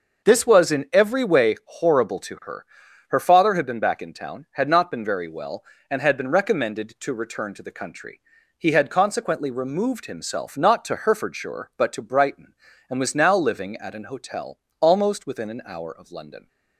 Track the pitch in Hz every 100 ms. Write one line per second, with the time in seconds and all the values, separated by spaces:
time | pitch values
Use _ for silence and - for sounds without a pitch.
0 | _ _ - 233 247 196 156 147 135 190
1 | 214 262 240 151 113 104 _ - 170 143
2 | 107 92 - 92 - - _ _ _ -
3 | _ 135 - 180 208 185 127 117 101 82
4 | 85 - 76 78 - - 139 170 170 127
5 | 107 95 85 80 71 92 _ _ _ 135
6 | 147 135 131 170 196 185 113 107 110 -
7 | - 113 113 - 107 95 92 - 92 -
8 | - - _ _ _ _ 165 151 143 180
9 | 202 233 226 160 143 123 131 151 240 247
10 | - 85 - 85 62 - 185 226 - 120
11 | - 214 101 - 85 57 - - 120 -
12 | 113 131 139 - - _ _ _ _ 127
13 | 131 147 165 196 135 98 95 110 98 107
14 | 110 131 - 101 65 - _ _ 160 190
15 | 208 202 - 120 107 117 - 85 82 -
16 | 90 85 76 53 50 _ _